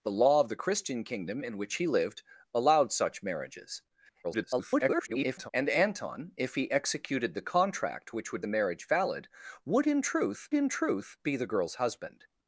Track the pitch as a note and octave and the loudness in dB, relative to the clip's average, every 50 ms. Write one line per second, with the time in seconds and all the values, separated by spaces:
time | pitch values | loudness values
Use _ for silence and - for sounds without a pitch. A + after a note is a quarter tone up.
0 | _ G#2+ G2+ G2+ A#2+ C#3 D3 D3+ C#3 A2 A2 - - F3+ G3+ - - - C3 A#2 | _ -4 2 4 6 6 8 6 4 2 -2 -4 -2 -2 -2 -2 -2 -4 -6 -6
1 | G#2+ - B2+ G2+ F2 E2 G#2+ C#3 C#3 A#2+ A2 G2 G2+ - - - F3 E3 B2 F2+ | -4 -6 -6 -6 -6 -6 -6 -6 -6 -6 -6 -6 -6 -6 -2 -2 0 2 4 4
2 | E2 G2+ - - _ _ - - _ _ - A#2+ B2 D3 D#3 D#3 C#3 G#2+ - - | 2 2 -4 -12 _ _ -20 -20 _ _ -2 4 6 6 6 6 4 2 2 0
3 | G#2 E2 - - - F#2+ F2 D2+ C2 C2+ - - - - - - _ _ _ _ | 0 0 -2 -4 -6 -4 -4 -4 -6 -8 -12 -16 -14 -14 -14 -14 _ _ _ _
4 | _ - _ _ - E2+ E2+ A2 - - B2 B2 - - - C#4+ B3+ - - E4+ | _ -20 _ _ -6 -2 -2 -2 -2 0 -2 -2 0 0 0 2 4 4 2 2
5 | - - - - C#3 C3 C3 - - - - B2 C#3+ C#3+ - D#3 F#3 G#3+ G3+ - | 0 -2 -4 -2 -2 -2 -4 -4 -10 -4 -2 0 0 2 4 4 4 2 2 -4
6 | A#2+ D#2+ D#2+ G2 D3+ F#3 _ - B2+ B2+ - C#3 C3 - C3 C#3 - - - C#3+ | -6 -6 -6 -8 -12 -12 _ -4 -4 -2 0 -2 -2 2 0 0 0 0 -4 -4
7 | - - C3+ C3 A#2 G#2 D#2+ G2 - - - F3 F#3 G3+ F#3 - - D#2+ A#1 - | -4 -2 -2 0 0 -2 -4 -6 -8 0 2 2 2 2 0 -4 -4 -4 -4 -8
8 | _ - - A2+ - - - G2+ F2 G#2 G#2+ G#2+ G#2 F#2 F2 - - - D#3 F3 | _ -8 -8 -8 -6 -6 -6 -6 -4 -2 0 0 0 0 -2 -4 -2 0 0 2
9 | F#3+ B2 - - - - - - - - - - _ C3 F3+ B3+ D4 D4+ D4 C#4+ | 2 0 -2 -6 -8 -14 -20 -20 -18 -18 -18 -12 _ 0 2 2 4 4 2 2
10 | C4 - - D#4+ - - - - - - D4+ D4 C#4+ C4 - - D#4+ D#4+ A#2+ F#2+ | 0 0 0 0 0 0 -2 -6 -4 -2 0 2 2 0 0 -2 -2 0 -2 -2
11 | G2 - - _ _ D3+ C#3 A#2+ B2 F#2 G#2+ G2+ F2 D#2+ - - B2+ A#2 - _ | -4 -10 -20 _ _ -4 -2 -2 -2 0 0 0 0 0 -2 -2 -2 -2 -2 _
12 | - D#2 - _ - _ _ _ _ | -12 -14 -14 _ -20 _ _ _ _